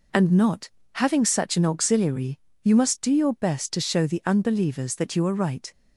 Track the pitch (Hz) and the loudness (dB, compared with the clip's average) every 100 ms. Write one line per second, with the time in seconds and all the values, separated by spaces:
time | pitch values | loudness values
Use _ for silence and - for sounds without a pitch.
0 | _ 196 180 180 220 - - _ - - | _ 2 4 4 2 -2 -12 _ -18 -2
1 | 269 302 226 - - 180 170 160 - 226 | 0 2 0 0 -2 0 0 0 0 0
2 | 175 127 131 139 _ _ 208 220 254 - | 0 -2 -6 -8 _ _ 2 4 2 -2
3 | 247 294 294 240 190 143 - 175 - 175 | 0 2 0 0 -2 -2 -4 -6 -2 -2
4 | 160 170 - 202 214 214 170 135 131 - | 0 -2 0 0 0 0 -2 -2 -8 -4
5 | 160 175 175 196 180 135 - _ _ | -4 -2 -2 -2 -4 -4 -12 _ _